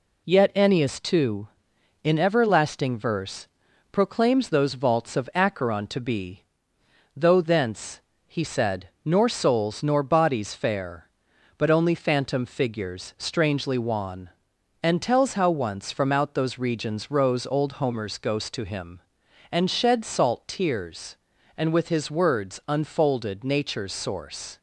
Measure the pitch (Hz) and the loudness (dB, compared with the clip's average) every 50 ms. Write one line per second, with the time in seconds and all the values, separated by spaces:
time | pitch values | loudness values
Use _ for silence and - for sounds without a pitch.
0 | _ _ _ _ _ 170 170 190 202 196 _ 196 202 202 196 170 143 131 - - | _ _ _ _ _ 4 6 6 6 6 _ 4 4 6 6 4 4 2 -2 -6
1 | - - 196 170 139 117 104 101 104 - _ _ _ _ _ _ _ _ _ _ | -4 0 2 2 2 2 0 -4 -8 -12 _ _ _ _ _ _ _ _ _ _
2 | - 156 156 156 170 202 196 240 233 214 185 160 151 143 - - 147 131 123 110 | 0 0 2 2 2 2 4 2 4 6 6 4 4 2 0 -4 -2 -2 -2 -2
3 | - 120 107 98 95 - - - - _ _ _ _ _ _ _ _ _ - - | -2 -2 -2 -2 -4 -8 -12 -16 -18 _ _ _ _ _ _ _ _ _ 0 0
4 | 196 190 - - 226 233 262 262 226 - 160 143 139 139 131 127 139 127 117 117 | 0 0 2 2 2 4 4 2 2 2 2 2 2 2 0 0 2 2 2 2
5 | - - - 147 123 - - 180 190 196 - - 135 117 107 104 104 101 - 143 | -2 -2 -4 -4 -4 -2 0 0 0 0 0 -2 -2 -2 -2 -2 -4 -6 -8 -6
6 | 120 127 117 104 92 90 95 - _ _ _ _ _ _ _ _ _ _ _ _ | -4 -2 -4 -4 -4 -8 -12 -16 _ _ _ _ _ _ _ _ _ _ _ _
7 | _ _ _ 139 151 170 180 185 165 160 170 160 135 113 104 - - - - - | _ _ _ 0 4 4 4 4 4 2 2 2 2 0 -4 -8 -12 -16 -16 -18
8 | _ _ _ _ _ _ - 175 156 - - - 117 101 95 92 87 - _ _ | _ _ _ _ _ _ -6 -6 -6 -4 0 0 0 0 0 -4 -8 -16 _ _
9 | _ 151 165 196 233 240 - - - 156 123 113 104 107 104 - - 147 147 147 | _ 2 2 4 4 2 0 2 2 2 4 4 0 -2 -4 -4 -2 0 0 0
10 | 143 127 165 160 160 156 139 110 104 - - - - 120 107 98 92 87 85 82 | 2 2 2 4 4 4 2 -2 -4 -6 -8 -4 -2 -2 -2 -2 -4 -8 -12 -16
11 | - _ _ _ _ _ _ _ _ _ _ _ 151 147 156 160 170 175 170 - | -20 _ _ _ _ _ _ _ _ _ _ _ 2 4 4 4 4 2 0 0
12 | - 175 151 143 135 - - 127 123 - - - 139 120 107 110 95 90 90 92 | 0 0 0 0 0 -2 -2 -4 -4 -6 -2 -2 -2 -2 -2 -6 -6 -6 -8 -10
13 | - - _ _ - - - 175 160 151 143 139 - 143 131 123 113 117 113 104 | -14 -16 _ _ -12 -4 0 2 2 2 2 0 -2 -2 -2 -2 -2 -2 -2 -2
14 | 98 95 92 92 92 90 _ _ _ _ _ _ _ _ _ _ - 165 175 170 | -4 -6 -8 -12 -14 -18 _ _ _ _ _ _ _ _ _ _ 0 0 0 0
15 | - - 247 262 269 254 - 202 185 180 170 147 127 107 98 98 - - - - | 0 2 4 4 2 2 0 0 2 2 2 0 -2 -2 -4 -6 -8 -10 -2 -2
16 | 143 135 143 143 147 143 _ 143 131 127 - - 127 123 120 107 - 113 107 104 | 0 2 2 0 0 0 _ -2 -2 -2 -4 -4 -2 -2 -2 -2 -4 -6 -6 -6
17 | - - 143 147 135 127 123 123 - - 131 139 143 139 131 - 143 123 117 110 | -6 -2 0 2 2 2 0 -2 -4 -2 -2 -2 -2 -2 -4 -4 -4 -2 -2 -4
18 | 107 101 - - - 120 107 110 - - - - 110 90 107 95 87 87 87 87 | -6 -8 -10 -6 -4 -4 -2 -2 -4 -8 -10 -10 -8 -6 -8 -8 -10 -12 -16 -20
19 | _ _ _ _ _ _ _ _ - - - 170 185 180 - - - 240 247 233 | _ _ _ _ _ _ _ _ -16 -6 -2 -2 0 0 0 0 2 2 2 2
20 | 220 - - - 156 123 113 - _ - - - 190 160 127 104 87 85 92 - | -2 -6 0 0 2 2 0 -4 _ -14 -6 -4 -2 -2 -2 -4 -6 -8 -12 -16
21 | - - - _ _ _ _ _ _ _ _ - 160 160 160 170 156 - 170 156 | -18 -18 -20 _ _ _ _ _ _ _ _ -4 -2 0 0 0 0 0 -2 -4
22 | 143 - 147 160 185 165 131 107 98 92 - - _ - 147 151 156 - - - | -2 -4 -2 0 0 2 0 0 -4 -8 -14 -14 _ -4 -2 -2 -2 -2 0 2
23 | 160 147 135 123 117 104 98 98 120 131 139 147 143 - - 123 98 95 - - | 2 2 2 0 -4 -6 -8 -6 -4 -2 -2 -2 -2 -4 -6 -6 -8 -8 -8 -8
24 | - 127 101 87 73 - - - - - - _ | -6 -6 -6 -6 -8 -12 -14 -14 -14 -14 -16 _